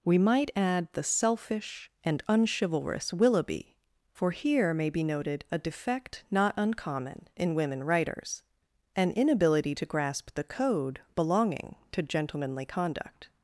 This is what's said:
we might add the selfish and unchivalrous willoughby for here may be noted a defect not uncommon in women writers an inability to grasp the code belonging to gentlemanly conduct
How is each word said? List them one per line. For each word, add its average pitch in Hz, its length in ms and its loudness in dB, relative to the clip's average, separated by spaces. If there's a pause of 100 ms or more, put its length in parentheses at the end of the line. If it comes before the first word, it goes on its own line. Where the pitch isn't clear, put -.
we 180 140 6
might 233 380 4
add 180 380 0
the 147 100 -4
selfish - 880 -2 (120)
and 151 240 0
unchivalrous 196 840 0
willoughby 180 640 2 (340)
for 180 180 -2
here 240 420 2
may 156 180 0
be 160 120 -2
noted 147 480 -2
a 170 80 -2
defect - 720 -6
not 196 260 2
uncommon 151 800 -4
in 175 200 0
women 139 260 0
writers - 640 -2 (520)
an 185 160 4
inability 170 600 4
to 147 120 -4
grasp 143 500 -4
the 147 80 -2
code 170 560 -2 (160)
belonging 180 640 0 (160)
to 175 100 -2
gentlemanly 143 600 -4
conduct - 640 -6 (140)